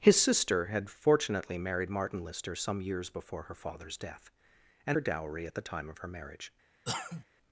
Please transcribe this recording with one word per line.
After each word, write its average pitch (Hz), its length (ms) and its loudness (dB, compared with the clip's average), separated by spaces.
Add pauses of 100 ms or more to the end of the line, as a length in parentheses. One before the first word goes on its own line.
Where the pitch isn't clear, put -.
His 202 180 10
sister 92 460 4
had 104 240 -2
fortunately 104 680 2
married 90 320 -2
Martin 98 320 -2
Lister 82 320 -6
some 101 260 -2
years 92 300 -4
before 87 320 -8
her - 100 -12
father's - 440 -8
death, - 340 -12 (540)
and 147 120 0
her 147 100 2
dowry 80 460 -4
at 80 80 -10
the 107 80 -4
time 80 260 -8
of 80 100 -14
her 90 100 -10
marriage. 78 440 -12 (1000)